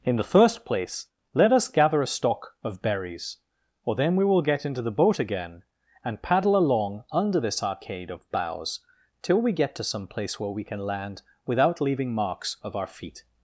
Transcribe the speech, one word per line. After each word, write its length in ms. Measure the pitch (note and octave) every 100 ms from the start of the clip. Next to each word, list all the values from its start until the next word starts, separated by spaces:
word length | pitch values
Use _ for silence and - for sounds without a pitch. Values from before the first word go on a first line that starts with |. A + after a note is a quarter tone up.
In 120 | -
the 80 | A#2+
first 420 | G#2 F#3 A3+ -
place 420 | - G#2 F2+ - - _ _
let 200 | C3 G#3
us 140 | B3+ -
gather 340 | - D3+ D3+
a 60 | C#3
stock 480 | - B2 A2+ - _
of 180 | A2+ F#2
berries, 560 | A2+ G2 F2+ E2+ - - _ _ _ _
or 100 | -
then 200 | A2 D3+
we 100 | F3+
will 160 | G3 F#3+
get 240 | D3 D3
into 160 | C#3+ B2+
the 100 | A#2
boat 280 | G#2 G3 G3+
again 440 | G#2 G2 F2 F2 _ _ _ _
and 180 | B2 G#2+
paddle 360 | - F3+ G3 G3
along 460 | D#3 A#2 G2+ G#2 -
under 280 | D#3 G#3 F3+
this 220 | A2+ -
arcade 480 | G#2 F#2+ - F#2 F2+
of 200 | F2 _
boughs 480 | G2 E2+ E2 E2 - _ _ _ _
till 180 | - F#3+
we 120 | A#3
get 260 | E3+ C#3+ -
to 80 |
some 240 | - G#2 F#2+
place 320 | - G2+ -
where 100 | G#2
we 140 | G#2
can 160 | G#2 G#2
land 420 | G2+ G2 G2+ F#2+ _ _ -
without 360 | B2 D3 -
leaving 320 | C#3 C3+ B2+
marks 420 | A2 G2 F2 - -
of 140 | G#2 G2
our 120 | F#2+
feet. 360 | - E2 - _ _